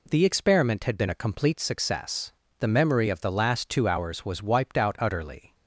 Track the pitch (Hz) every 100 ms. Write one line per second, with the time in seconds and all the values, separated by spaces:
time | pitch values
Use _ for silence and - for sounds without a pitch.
0 | - 156 185 - - 190 123 107 - 107
1 | 95 85 110 - 147 160 - - - 82
2 | - - - _ _ _ 113 117 160 127
3 | 110 92 98 95 113 120 - - 107 87
4 | 85 82 101 90 101 123 131 - 104 -
5 | 110 90 78 65 _ _